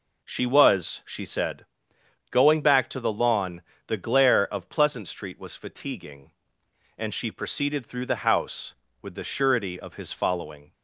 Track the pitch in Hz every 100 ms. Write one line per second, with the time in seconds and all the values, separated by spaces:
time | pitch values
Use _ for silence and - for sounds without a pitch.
0 | _ _ - - 123 139 131 98 85 -
1 | - - 95 - 85 73 _ _ _ _
2 | _ _ _ 127 143 156 143 135 123 135
3 | 113 107 120 110 92 85 _ _ _ 107
4 | 113 131 131 113 101 98 - - 147 123
5 | 95 - 98 87 95 - 101 - 139 113
6 | 82 69 67 _ _ _ _ _ _ -
7 | 107 - 117 - 107 - 143 143 120 123
8 | 123 120 113 95 76 - - _ _ _
9 | 101 90 90 - 135 123 98 87 90 -
10 | 90 - 95 90 78 76 73 _